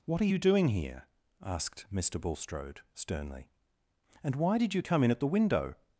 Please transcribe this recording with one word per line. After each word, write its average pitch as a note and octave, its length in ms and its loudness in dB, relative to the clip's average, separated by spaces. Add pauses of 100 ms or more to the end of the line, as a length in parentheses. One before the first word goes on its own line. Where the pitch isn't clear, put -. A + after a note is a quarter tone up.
"What E3 160 -2
are G#3 100 4
you F#3+ 100 2
doing F#3+ 300 6
here?" C#2+ 400 -2 (340)
asked - 480 -6
Mister F#2 300 -2
Bulstrode, D2+ 600 -6 (120)
sternly; C#2+ 560 -8 (720)
"and C3+ 140 -2
why F3+ 220 2
did A3+ 160 0
you F#3 80 0
come D#3 220 2
in A#2+ 80 6
at A#2 80 0
the C#3+ 140 0
window?" B2 420 0 (240)